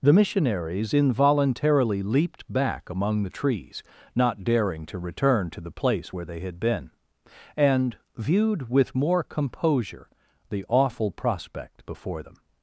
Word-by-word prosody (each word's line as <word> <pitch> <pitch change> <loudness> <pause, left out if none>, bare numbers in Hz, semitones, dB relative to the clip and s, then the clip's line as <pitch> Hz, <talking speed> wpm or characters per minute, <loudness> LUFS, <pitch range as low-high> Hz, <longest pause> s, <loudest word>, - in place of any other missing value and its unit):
The 145 +2 +8
missionaries 110 - +2
involuntarily 140 -4 +3
leaped 135 - -1
back 135 +1 -1
among 100 +4 -1
the 100 - -3
trees, 115 - -3 0.3
not 120 -5 +1
daring 100 -9 0
to - - -8
return 90 +2 +1
to - - -11
the - - -9
place - - -2
where 90 -2 -6
they 85 -1 -9
had 90 -1 -8
been, 115 0 -1 0.7
and 130 -5 +3 0.2
viewed 170 - +1
with 135 +1 +3
more 165 +6 +2
composure 140 - -2 0.4
the 100 -2 -4
awful 120 -4 +2
prospect - - -5
before - - -7
them. - - -15
125 Hz, 140 wpm, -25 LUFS, 100-140 Hz, 0.7 s, The